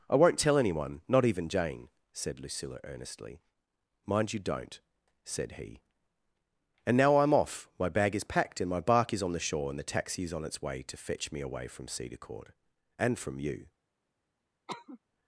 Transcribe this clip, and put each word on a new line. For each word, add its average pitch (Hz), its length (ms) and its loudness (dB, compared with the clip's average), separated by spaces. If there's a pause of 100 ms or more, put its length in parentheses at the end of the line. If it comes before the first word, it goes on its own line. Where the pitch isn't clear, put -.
I - 60 4
won't 160 240 6
tell 147 180 4
anyone, 78 500 0
not 123 180 4
even 90 240 0
Jane," 76 400 -2 (240)
said 65 260 -6
Lucilla 67 440 -10
earnestly. 62 580 -14 (640)
"Mind 104 280 0
you 110 60 -4
don't," 78 400 -6 (440)
said - 300 -6
he. 57 280 -14 (1040)
"And 120 120 6
now 143 200 8
I'm 143 160 6
off. - 440 2
My 90 120 0
bag 101 260 2
is 101 80 -2
packed, - 360 -2
and 92 100 0
my 90 100 0
bark 117 340 4
is 98 100 -2
on 87 100 -2
the 82 60 -2
shore, 73 300 -2
and 69 100 -6
the - 120 -8
taxi - 320 -4
is 85 100 -6
on 78 120 -6
its - 160 -8
way 67 220 -6
to - 140 -14
fetch - 340 -8
me 73 100 -6
away 64 260 -8
from 62 200 -14
Cedar 60 300 -10
Court - 340 -14 (460)
and 117 220 0
from 67 200 -8
you. 69 280 -6 (1600)